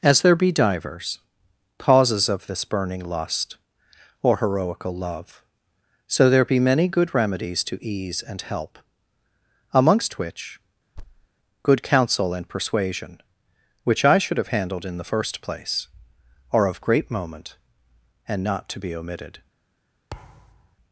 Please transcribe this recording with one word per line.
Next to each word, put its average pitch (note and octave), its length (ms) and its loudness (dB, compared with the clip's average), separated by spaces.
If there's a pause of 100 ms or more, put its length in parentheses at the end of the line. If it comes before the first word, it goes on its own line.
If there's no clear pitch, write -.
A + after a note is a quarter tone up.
As C#3 200 4
there F3 120 8
be F3+ 160 2
divers F#2 680 -2 (580)
causes B2 500 4
of G2+ 200 -4
this - 180 -8
burning F#2 380 -4
lust, E2+ 540 -6 (640)
or A#2 160 4
heroical F#2+ 580 -4
love, F2 480 -10 (640)
so - 240 4
there B2+ 160 6
be B2+ 140 2
many C3 280 4
good F3 280 0
remedies F#2 480 -2
to - 200 -8
ease F#2+ 400 -6
and G2 180 -10
help; - 380 -8 (960)
amongst D3+ 440 4
which, - 420 -10 (1040)
good C#3 180 4
counsel A2+ 520 2
and F2+ 140 -6
persuasion, F#2+ 760 -6 (640)
which - 180 2
I D3 140 6
should F3+ 200 -2
have G#2+ 120 -4
handled F#2 360 -4
in F2+ 120 -8
the F2 120 -10
first - 300 -4
place, - 480 -8 (640)
are G#2+ 160 4
of F2+ 140 -4
great - 280 0
moment, E2 480 -8 (680)
and G2+ 160 -2
not G2 260 -2
to - 100 -10
be F#2 140 -6
omitted. E2 480 -10 (1500)